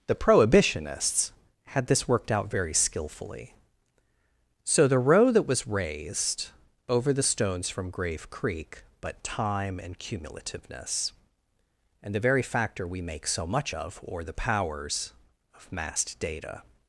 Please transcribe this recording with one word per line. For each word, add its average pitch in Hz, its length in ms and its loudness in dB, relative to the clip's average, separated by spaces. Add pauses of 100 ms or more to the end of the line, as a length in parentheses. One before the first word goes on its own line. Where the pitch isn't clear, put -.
The 113 80 2
prohibitionists 117 1160 4 (360)
had 131 200 -2
this - 200 2
worked 120 240 0
out 104 180 0
very 90 240 -2
skillfully. - 800 -2 (1080)
So - 240 6
the 131 120 4
row 180 320 6
that 190 160 4
was 135 200 0
raised 80 840 -4 (400)
over 127 240 2
the 131 100 2
stones 92 460 0
from 92 200 -6
Grave 87 400 -4
Creek - 540 -6 (160)
but - 240 -10
time 98 560 -2
and 90 180 -12
cumulativeness, - 1120 -8 (920)
and 101 100 -6
the 104 60 0
very 127 240 2
factor 110 420 -4
we 90 160 -6
make 87 240 -8
so 85 220 -2
much 127 260 -2
of 80 320 -8
or 85 200 -8
the 82 100 -10
powers 80 800 -4 (420)
of - 160 -18
massed 80 480 -6
data. 80 440 -8 (240)